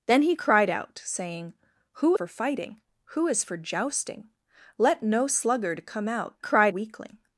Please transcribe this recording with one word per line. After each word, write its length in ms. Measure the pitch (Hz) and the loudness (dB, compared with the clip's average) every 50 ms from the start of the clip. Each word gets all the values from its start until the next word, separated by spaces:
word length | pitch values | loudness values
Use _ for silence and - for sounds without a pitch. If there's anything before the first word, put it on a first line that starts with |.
| _ | _
Then 160 | - 233 277 294 | 4 4 4 4
he 120 | 339 349 | 2 0
cried 340 | - - - 220 208 208 185 | 0 2 4 6 6 6 4
out, 320 | 170 104 - _ _ - - | 0 -4 -6 _ _ -16 -12
saying, 500 | - - - 185 175 170 170 170 170 - _ _ _ _ _ _ _ _ | -10 -8 -8 -8 -8 -10 -10 -12 -14 -16 _ _ _ _ _ _ _ _
"Who 240 | - 285 320 359 | 0 2 2 2
for 140 | - - | 2 0
fighting? 540 | 175 - - 220 277 285 - - - 220 _ _ _ _ _ _ _ - | -6 -6 -4 -4 -2 -2 -4 -6 -10 -14 _ _ _ _ _ _ _ -4
Who 120 | 311 330 | -2 0
is 160 | 339 247 - - | 0 0 -2 -4
for 140 | - 180 | -6 -8
jousting? 720 | 170 165 - - 170 226 285 277 - - - - - - _ _ _ _ _ _ _ - - _ | -10 -8 -6 -4 -4 -4 -4 -4 -6 -8 -8 -12 -14 -18 _ _ _ _ _ _ _ -20 -20 _
Let 260 | - 214 285 339 320 220 | 2 4 4 4 2 0
no 240 | 214 214 233 262 | 0 2 2 0
sluggard 580 | 277 - - - 226 247 254 208 175 160 156 _ | 0 -2 -2 0 0 0 0 -2 -4 -4 -6 _
come 220 | - - 220 208 | -10 -8 -6 -6
out 300 | 220 233 226 180 - _ _ | -4 -4 -6 -6 -8 _ _
cried 340 | - - - 220 214 208 | -4 2 4 6 6 6
weakling!" 500 | 175 185 220 220 - - - - - _ _ _ _ | 4 -2 -8 -8 -12 -16 -16 -18 -18 _ _ _ _